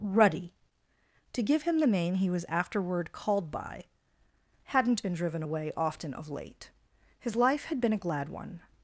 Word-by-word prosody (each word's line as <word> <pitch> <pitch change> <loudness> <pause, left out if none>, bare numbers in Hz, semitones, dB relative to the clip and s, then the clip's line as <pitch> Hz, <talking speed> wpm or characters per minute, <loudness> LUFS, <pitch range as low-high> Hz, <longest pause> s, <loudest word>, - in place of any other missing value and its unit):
"Ruddy," 195 -3 +4 0.8
to 245 - 0
give 295 +7 +3
him 335 -1 +2
the 310 - +5
name 180 -5 +2
he 190 0 +2
was 180 -1 -1
afterward 175 0 -1
called 200 -7 -1
by, - - -8 0.8
hadn't 245 -4 +3
been 190 -3 -2
driven 165 -2 -2
away 155 0 -3
often 160 -2 -2
of 155 +4 -11
late. 145 -1 -10 0.5
His 235 -3 -4
life 255 +5 +4
had 315 -6 -2
been 235 -3 +3
a - - 0
glad 155 -6 -3
one. 175 +1 -11
185 Hz, 170 wpm, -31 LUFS, 165-230 Hz, 0.8 s, the